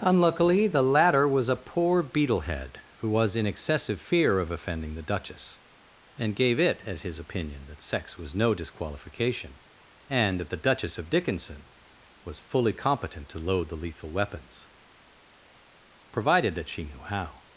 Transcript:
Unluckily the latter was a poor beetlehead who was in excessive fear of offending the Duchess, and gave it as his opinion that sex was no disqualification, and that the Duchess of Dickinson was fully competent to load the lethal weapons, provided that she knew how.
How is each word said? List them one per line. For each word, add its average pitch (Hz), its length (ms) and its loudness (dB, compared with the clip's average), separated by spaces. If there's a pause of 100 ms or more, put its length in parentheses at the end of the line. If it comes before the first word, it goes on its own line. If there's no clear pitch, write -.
Unluckily 175 600 6
the 156 160 2
latter 143 460 6
was 135 200 2
a 127 80 2
poor 175 460 2
beetlehead 87 760 0 (200)
who 110 120 -4
was 110 260 2
in 113 100 2
excessive 104 560 -2
fear 143 380 2
of 82 100 -2
offending 80 460 -6
the 80 80 -10
Duchess, - 560 -6 (580)
and 107 180 -2
gave 123 240 2
it 160 280 0
as 92 160 -6
his 82 160 -6
opinion 76 480 -8
that 76 140 -16
sex - 360 -6
was 76 160 -10
no 107 220 2
disqualification, 82 1040 -6 (500)
and 104 300 2
that 87 100 -6
the 90 80 -6
Duchess 123 400 0
of 80 140 -8
Dickinson 110 540 -2 (600)
was - 140 -10
fully 120 340 0
competent 87 560 -4
to 82 100 -10
load 85 300 0
the 82 80 -8
lethal 80 320 -10
weapons, 87 600 -6 (1400)
provided 120 440 2
that 85 120 -6
she - 160 -8
knew 73 160 -12
how. 98 380 -6 (180)